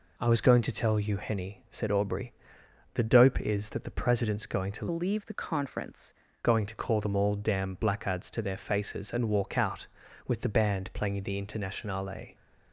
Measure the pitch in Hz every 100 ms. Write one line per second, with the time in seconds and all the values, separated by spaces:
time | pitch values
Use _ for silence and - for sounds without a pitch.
0 | _ _ 120 117 - 123 117 - 113 107
1 | 104 98 - 101 92 101 _ - 104 101
2 | 101 90 120 _ - - - - _ -
3 | 110 123 131 - - 104 101 113 - -
4 | - 120 110 104 - 104 95 101 104 165
5 | 185 208 - - - 156 143 - - -
6 | - _ _ _ - 113 101 - - 110
7 | 104 101 104 104 104 95 95 92 107 98
8 | - 92 - - 101 95 - 104 104 95
9 | 95 120 113 104 95 - 101 - - -
10 | - - - 113 113 113 107 98 95 -
11 | 104 98 98 98 98 110 95 - 107 95
12 | 98 92 - - _ _ _